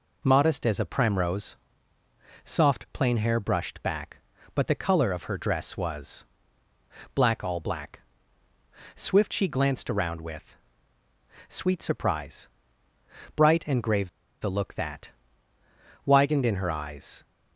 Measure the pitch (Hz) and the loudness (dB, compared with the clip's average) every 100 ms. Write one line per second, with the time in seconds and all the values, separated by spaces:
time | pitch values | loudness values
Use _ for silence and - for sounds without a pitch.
0 | _ _ 135 135 156 - 120 98 107 - | _ _ 4 4 4 2 0 0 -2 0
1 | 117 98 87 101 - - _ _ _ _ | 2 2 2 -2 -6 -12 _ _ _ _
2 | _ _ - - - - 151 - - - | _ _ -20 -20 -6 2 4 2 -8 -2
3 | 127 120 113 117 101 92 - - 95 76 | 2 2 2 0 2 0 -2 -6 -6 -6
4 | 76 - _ _ - - 131 - - 185 | -8 -16 _ _ -6 -4 -2 -2 2 2
5 | 113 90 - 95 107 82 - - 87 73 | 2 0 -4 -4 -2 -2 -2 -4 -4 -4
6 | 71 - - _ _ _ _ _ _ - | -10 -14 -16 _ _ _ _ _ _ -20
7 | - - 123 110 92 87 82 80 71 - | -8 0 0 0 -4 -4 -4 -6 -8 -18
8 | _ _ _ _ _ _ _ - - - | _ _ _ _ _ _ _ -20 -20 -6
9 | - 190 214 - 185 135 139 131 - 101 | 2 4 2 0 0 2 0 0 -2 -2
10 | 85 82 80 78 - - _ _ _ _ | -2 -4 -8 -10 -14 -20 _ _ _ _
11 | _ _ _ - - - 180 185 - - | _ _ _ -20 -8 -4 -2 -2 -4 -2
12 | 104 78 76 - - _ _ _ _ _ | 0 -2 -6 -14 -16 _ _ _ _ _
13 | _ - - - 151 165 - 131 113 104 | _ -20 -12 2 4 4 2 0 2 0
14 | 98 _ _ _ 104 95 95 - 80 71 | 0 _ _ _ -2 -2 -2 -4 -6 -6
15 | - _ _ _ _ _ _ _ - - | -16 _ _ _ _ _ _ _ -20 -10
16 | - 139 143 147 127 95 92 78 73 73 | 4 4 4 2 2 0 -2 -2 -6 -10
17 | - - _ _ _ | -12 -14 _ _ _